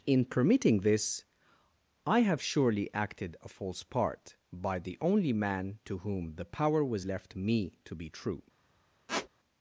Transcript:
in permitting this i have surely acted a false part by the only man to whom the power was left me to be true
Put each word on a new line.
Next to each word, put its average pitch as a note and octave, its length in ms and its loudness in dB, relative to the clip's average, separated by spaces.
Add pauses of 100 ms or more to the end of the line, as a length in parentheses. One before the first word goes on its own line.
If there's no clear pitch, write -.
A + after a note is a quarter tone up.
in C3 200 4
permitting C#3+ 540 4
this G#2+ 460 0 (800)
i G#3 160 4
have F#3+ 200 2
surely A2+ 520 2
acted G2+ 480 -4
a - 60 -16
false - 360 -8
part - 520 -4 (160)
by F#2 280 -4
the F2 200 -8
only F3 340 2
man G2+ 520 -2
to G2 140 -6
whom F2+ 360 -6
the E2+ 100 -8
power D3+ 380 0
was G#2+ 240 -2
left F#2+ 320 -6
me G2+ 500 0
to - 100 -10
be D#2+ 140 -10
true - 340 -6 (1160)